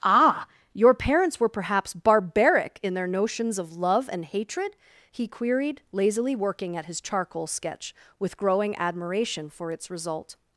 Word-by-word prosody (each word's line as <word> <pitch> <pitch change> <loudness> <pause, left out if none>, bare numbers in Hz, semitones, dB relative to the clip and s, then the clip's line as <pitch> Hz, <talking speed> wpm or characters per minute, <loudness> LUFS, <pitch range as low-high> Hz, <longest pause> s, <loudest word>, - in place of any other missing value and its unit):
"Ah! - - +6 0.2
Your 240 +4 +8
parents 320 +6 +2
were 230 - +4
perhaps 200 -2 -2
barbaric 210 +1 +4
in 195 -3 -2
their 185 0 -2
notions 215 +4 -1
of 165 -3 -8
love 185 +9 +1
and 175 -2 -5
hatred?" 340 - -5 0.3
he 240 -3 -5
queried, 260 +6 -2
lazily 215 +7 +1
working 195 -4 -4
at 165 -1 -7
his 170 -1 -6
charcoal 175 -4 -4
sketch - - -6 0.2
with 190 -3 -4
growing 205 +1 +1
admiration 175 -1 -3
for 165 +2 -8
its 165 - -10
result. 165 -3 -7
195 Hz, 155 wpm, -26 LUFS, 175-230 Hz, 0.3 s, Your